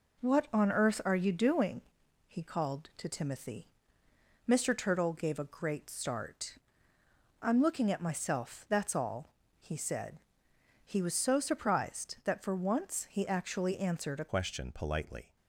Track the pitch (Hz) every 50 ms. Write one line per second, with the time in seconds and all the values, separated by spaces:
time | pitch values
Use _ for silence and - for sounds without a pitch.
0 | _ _ _ _ - 247 269 294 294 - - 214 208 202 - - 214 220 208 -
1 | - 190 190 185 180 202 190 165 220 262 339 330 214 175 117 120 - _ _ _
2 | _ _ _ _ _ _ - 175 165 - - 175 156 139 139 151 156 - _ -
3 | - 170 - - 160 143 135 - - 135 110 - - _ _ _ _ _ _ _
4 | _ _ _ _ _ _ _ _ _ - 240 254 - - 240 - - 202 180 185
5 | 170 170 165 - - 156 147 151 143 139 - - 175 156 151 - - - - -
6 | - 147 123 113 101 - - _ - - - - _ _ _ _ _ _ _ _
7 | _ _ _ _ _ _ _ _ - 233 233 247 285 320 311 - 240 202 185 -
8 | 175 165 143 - - - 156 123 117 - - - - _ 208 208 202 - - 156
9 | 127 107 107 120 156 - _ _ _ _ _ _ - - 160 143 - - 151 113
10 | 107 113 151 - _ _ _ _ _ _ _ _ _ _ _ _ _ - - 202
11 | 180 175 - - - 254 262 285 277 - 311 - - 220 185 147 117 - - -
12 | - - - - _ - 175 - - 208 190 185 180 190 214 294 392 - - -
13 | - - - 202 196 - 190 180 - - - 190 180 185 190 - 190 180 170 160
14 | - 156 143 135 156 - - 95 90 - - - 65 64 - - 80 73 76 78
15 | 76 - 65 60 - _ _ _ _